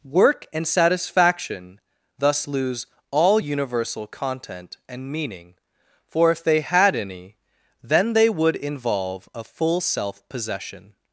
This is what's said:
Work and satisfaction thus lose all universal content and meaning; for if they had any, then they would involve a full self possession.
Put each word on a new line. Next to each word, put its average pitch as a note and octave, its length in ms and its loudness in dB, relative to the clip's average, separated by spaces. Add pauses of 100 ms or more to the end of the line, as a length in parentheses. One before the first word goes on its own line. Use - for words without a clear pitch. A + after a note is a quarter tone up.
Work F#3 480 2
and D#3+ 160 -4
satisfaction E3+ 1120 0 (380)
thus C#3+ 300 0
lose C3 400 -4 (240)
all F3+ 280 4
universal B2+ 680 -2
content B2+ 720 -8 (120)
and C3 220 -10
meaning; G2 440 -8 (520)
for E3 240 4
if E3 120 -2
they D#3 180 2
had F3+ 340 4
any, F#2+ 420 -8 (460)
then F3 300 2
they A3 160 6
would D#3+ 280 2
involve G#2+ 760 -4
a A2+ 80 -8
full E3 380 -2
self - 480 -4
possession. G2+ 680 -8 (180)